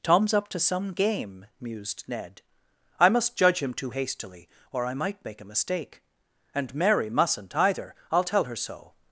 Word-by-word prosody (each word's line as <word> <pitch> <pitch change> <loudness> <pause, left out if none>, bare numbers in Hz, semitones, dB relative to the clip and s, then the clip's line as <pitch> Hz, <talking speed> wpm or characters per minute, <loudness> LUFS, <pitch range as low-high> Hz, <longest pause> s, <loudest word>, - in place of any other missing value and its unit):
"Tom's 195 +6 +5
up 205 0 +2
to 180 - -5
some 185 +3 +2
game," 170 - -2
mused 110 -4 -6
Ned. - - -8 0.6
"I 180 +2 +9
must 240 +2 +2
judge 180 -1 +5
him 135 -3 -3
too 130 0 -6
hastily, 95 -9 -6 0.2
or 125 -2 -2
I 125 - -4
might 195 +8 -4
make 105 0 -10
a - - -15
mistake. 145 - -2 0.5
And 135 -2 -4
Mary 180 - +2
mustn't, 105 - +1
either. 195 -1 +1 0.2
I'll 175 +2 +4
tell 200 +2 +2
her 120 -2 -9
so." - - -5
160 Hz, 180 wpm, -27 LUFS, 120-195 Hz, 0.6 s, I